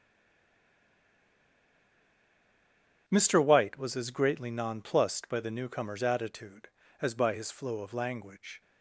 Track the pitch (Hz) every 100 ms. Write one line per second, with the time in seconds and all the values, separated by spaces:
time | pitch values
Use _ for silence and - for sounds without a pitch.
0 | _ _ _ _ _ _ _ _ _ _
1 | _ _ _ _ _ _ _ _ _ _
2 | _ _ _ _ _ _ _ _ _ _
3 | _ 196 - 185 139 147 101 - 131 131
4 | 120 123 139 - 120 117 113 110 - 160
5 | 104 - - 120 113 113 127 - 107 101
6 | 123 123 113 - 104 101 - _ _ _
7 | 143 117 117 104 110 - 131 110 101 120
8 | 123 120 98 98 - - _ _